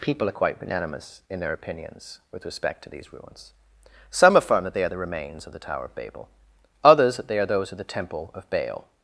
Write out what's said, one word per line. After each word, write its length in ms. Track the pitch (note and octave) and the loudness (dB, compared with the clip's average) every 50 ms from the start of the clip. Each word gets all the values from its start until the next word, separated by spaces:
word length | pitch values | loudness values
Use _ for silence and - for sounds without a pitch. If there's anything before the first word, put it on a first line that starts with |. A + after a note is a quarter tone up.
People 260 | - D3+ C#3+ - A2+ | -2 -2 -2 0 -2
are 60 | G2 - | -4 0
quite 240 | - F#2 E2 - - | 0 0 0 0 -4
unanimous 600 | - - F#2 F2+ E2+ D#2+ D2 - - - - - _ _ | -8 -4 -4 -4 -4 -4 -8 -10 -12 -16 -20 -20 _ _
in 100 | G2 F2+ | -8 -6
their 140 | F2 D#2+ D#2+ | -4 -4 -6
opinions 640 | - - G2 E2+ E2 D#2 D2+ - - - - - - _ _ - | -6 -8 -10 -10 -10 -12 -14 -16 -18 -18 -20 -20 -20 _ _ -16
with 100 | F#2 - | -12 -12
respect 400 | F2 - - - - - - - | -12 -10 -4 -6 -6 -6 -6 -16
to 60 | - | -16
these 240 | - C2+ - - - | -16 -16 -16 -16 -18
ruins. 380 | - - - - - - - _ _ _ _ _ _ - - - - - - | -18 -18 -20 -20 -20 -20 -20 _ _ _ _ _ _ -20 -20 -20 -20 -20 -10
Some 260 | - - F3 F#3 G3+ | 4 8 8 10 10
affirm 280 | E3+ - - A#2 F#2+ F2+ | 8 6 6 2 2 2
that 100 | F#2+ - | -2 -2
they 80 | G2+ | -2
are 80 | F#2 E2+ | -2 -2
the 80 | F2+ F2+ | -2 -6
remains 480 | F2+ F2 F2 D#2+ D2 C#2+ D#2+ D#2 - | -6 -6 -6 -8 -8 -10 -12 -14 -16
of 60 | - | -16
the 80 | E2 E2 | -16 -14
Tower 240 | - - D#2 C2+ B1 | -10 -8 -8 -8 -8
of 100 | - - | -10 -10
Babel, 360 | - A#1 G#1+ - - - - _ _ - _ _ _ _ _ _ _ | -12 -12 -12 -14 -16 -18 -18 _ _ -20 _ _ _ _ _ _ _
others 360 | - D3 D#3 D3 C3 B2 B2 - | 8 8 10 10 8 4 2 -2
that 100 | A2+ - | -6 -2
they 100 | G#2+ G#2 | 0 0
are 80 | G2+ | 2
those 240 | F#2+ G#2 G2 G2 - | 2 0 0 0 -4
of 80 | F#2+ F#2+ | -8 -12
the 60 | G2 | -12
Temple 480 | - - A2 F#2 F2 - D#2 D#2+ - - | -6 -6 -6 -6 -6 -8 -10 -10 -10 -14
of 160 | F#2+ - _ | -16 -8 _
Baal. 380 | - E2+ C2 A#1 G1+ - - _ _ _ | -2 -2 -2 -2 -6 -10 -12 _ _ _